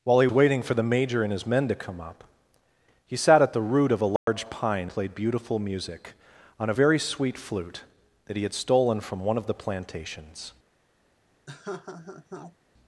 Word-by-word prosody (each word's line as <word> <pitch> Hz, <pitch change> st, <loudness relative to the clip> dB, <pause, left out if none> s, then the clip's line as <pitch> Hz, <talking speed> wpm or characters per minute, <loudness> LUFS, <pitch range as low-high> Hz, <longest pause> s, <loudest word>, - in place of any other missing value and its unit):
While 125 Hz, 0 st, +5 dB
he 130 Hz, -, +7 dB
waiting 135 Hz, 0 st, +4 dB
for 130 Hz, -, -2 dB
the 115 Hz, -, +1 dB
major 120 Hz, 0 st, +1 dB
and 105 Hz, -, -2 dB
his 100 Hz, +1 st, -6 dB
men 130 Hz, +3 st, +1 dB
to -, -, 0 dB
come 90 Hz, -4 st, -12 dB
up 80 Hz, 0 st, -16 dB, 0.8 s
he 125 Hz, -, -8 dB
sat 155 Hz, +5 st, +7 dB
at 140 Hz, -, +4 dB
the 115 Hz, -, -1 dB
root 135 Hz, +4 st, +2 dB
of 110 Hz, -, 0 dB
a -, -, +2 dB
large 110 Hz, +2 st, -2 dB
pine 105 Hz, -6 st, -3 dB
played 95 Hz, +1 st, -6 dB
beautiful 115 Hz, +2 st, -3 dB
music 95 Hz, -6 st, -8 dB, 0.5 s
on 110 Hz, -, -3 dB
a 110 Hz, -, 0 dB
very 145 Hz, +7 st, +5 dB
sweet 145 Hz, -3 st, -3 dB
flute 90 Hz, -5 st, -9 dB, 0.4 s
that 105 Hz, -, -10 dB
he 105 Hz, -, -3 dB
had 100 Hz, -, -4 dB
stolen 120 Hz, +1 st, +2 dB
from 100 Hz, -1 st, -9 dB
one 110 Hz, +5 st, -1 dB
of 115 Hz, -, -4 dB
the -, -, -2 dB
plantations. 85 Hz, -5 st, -10 dB
110 Hz, 175 wpm, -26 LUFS, 100-125 Hz, 0.8 s, he